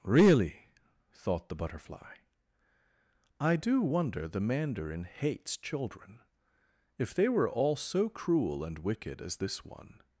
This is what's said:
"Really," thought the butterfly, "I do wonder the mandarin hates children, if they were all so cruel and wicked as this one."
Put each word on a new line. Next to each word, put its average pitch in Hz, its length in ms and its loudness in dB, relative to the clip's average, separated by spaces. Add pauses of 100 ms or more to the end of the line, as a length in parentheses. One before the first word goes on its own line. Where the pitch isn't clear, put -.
"Really," 131 600 6 (500)
thought - 360 -4
the 90 60 -6
butterfly, - 600 -10 (1200)
"I 160 160 2
do 240 260 2
wonder 143 460 0
the 90 120 -4
mandarin 101 640 -2
hates - 540 -4
children, 120 640 -8 (760)
if - 160 -4
they 202 160 2
were 196 200 2
all 143 260 0
so 196 340 -2
cruel 98 540 0
and 80 160 -8
wicked 80 420 -4
as 87 160 -8
this - 260 -6
one." - 380 -18 (180)